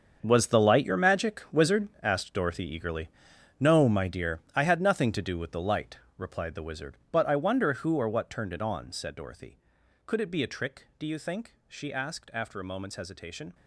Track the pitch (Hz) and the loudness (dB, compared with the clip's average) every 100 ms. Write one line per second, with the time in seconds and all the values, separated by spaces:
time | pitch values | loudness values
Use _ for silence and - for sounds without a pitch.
0 | _ _ 110 120 - 113 107 120 - 185 | _ _ 4 4 6 6 8 6 4 2
1 | 180 196 226 - - 151 160 214 202 _ | 4 2 0 -6 -2 2 4 2 -2 _
2 | 110 95 - 101 87 85 85 82 87 80 | -2 -2 -2 -2 -2 -2 -8 -6 -6 -6
3 | 80 _ _ - _ _ 143 160 135 101 | -8 _ _ -20 _ _ 6 6 6 4
4 | 92 90 85 80 _ - 151 170 196 - | 0 -2 -4 -4 _ -2 2 4 2 2
5 | 123 104 92 87 85 85 92 98 71 - | 0 0 -4 -6 -6 -4 -2 -2 -4 -20
6 | _ - 92 - 82 82 80 78 71 _ | _ -12 -10 -8 -8 -8 -10 -10 -12 _
7 | _ 165 143 147 175 254 165 131 160 160 | _ 0 2 0 0 0 0 0 -2 0
8 | 113 113 - - 101 85 110 87 62 - | 0 -2 -6 -8 -8 -4 -4 -4 -8 -10
9 | 80 76 67 - - _ _ _ _ _ | -10 -10 -14 -14 -20 _ _ _ _ _
10 | - 220 196 175 117 - 135 - _ _ | -6 -4 -2 -2 -4 -4 -8 -8 _ _
11 | 156 156 - 185 226 _ _ - 147 135 | -8 -6 -6 -8 -10 _ _ -12 -8 -6
12 | 139 - - 113 110 101 92 95 98 - | -8 -10 -10 -8 -6 -8 -8 -8 -8 -10
13 | 92 92 85 - 156 - | -12 -12 -14 -12 -14 -14